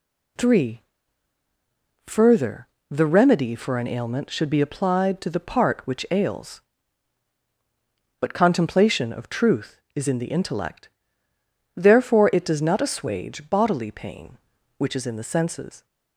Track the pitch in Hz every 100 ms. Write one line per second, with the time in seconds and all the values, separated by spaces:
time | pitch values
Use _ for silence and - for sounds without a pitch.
0 | _ _ _ - 247 226 123 117 _ _
1 | _ _ _ _ _ _ _ _ _ _
2 | - - 226 226 117 - - _ _ 143
3 | 156 180 277 185 117 117 - 123 120 120
4 | 120 123 - - 151 147 143 - 190 180
5 | 190 185 180 165 - 254 170 - - 127
6 | - 185 165 85 - - _ _ _ _
7 | _ _ _ _ _ _ _ _ _ _
8 | _ _ - - 175 175 165 185 214 -
9 | 117 113 - - 233 131 - _ _ -
10 | 139 123 123 180 185 107 85 - _ _
11 | _ _ _ _ _ _ _ - 190 214
12 | 254 220 208 180 170 151 156 185 285 -
13 | 123 98 113 120 147 202 226 147 107 -
14 | 101 - 78 - _ _ _ _ 139 135
15 | 123 110 113 165 165 - - - _ _
16 | _